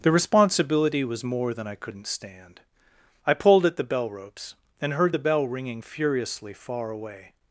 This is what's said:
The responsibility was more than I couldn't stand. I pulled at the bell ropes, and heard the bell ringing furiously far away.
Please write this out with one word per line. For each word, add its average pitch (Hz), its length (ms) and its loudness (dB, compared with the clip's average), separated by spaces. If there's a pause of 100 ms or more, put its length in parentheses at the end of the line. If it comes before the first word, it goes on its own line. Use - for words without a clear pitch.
The 165 100 4
responsibility 156 920 2
was 117 200 -4
more 123 300 -2
than 110 140 -8
I 104 80 -8
couldn't 104 320 -12
stand. 92 540 -12 (680)
I 151 80 4
pulled 196 320 6
at 170 100 0
the 147 60 -4
bell 123 260 -2
ropes, 101 460 -14 (260)
and 147 120 -4
heard 170 200 2
the 156 80 -2
bell 151 260 2
ringing 123 360 -8
furiously 123 720 -4
far 120 380 -8
away. 107 420 -12 (180)